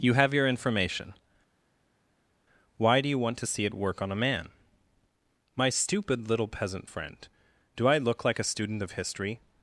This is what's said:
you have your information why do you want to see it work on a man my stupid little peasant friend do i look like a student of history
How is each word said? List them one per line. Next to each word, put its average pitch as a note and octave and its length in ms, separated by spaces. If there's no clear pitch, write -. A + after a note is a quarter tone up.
you B2 100
have C#3 200
your C#3+ 140
information A2 640
why A#2+ 240
do C#3+ 80
you C#3 80
want A2+ 180
to A#2+ 100
see G#2+ 200
it G#2 100
work G2 260
on G2 120
a G#2 100
man B2 280
my C3 120
stupid B2+ 640
little A2+ 180
peasant F#2+ 440
friend - 280
do A#2+ 100
i D3+ 120
look A#2 260
like A#2 160
a - 100
student G#2+ 320
of F#2 80
history G2+ 480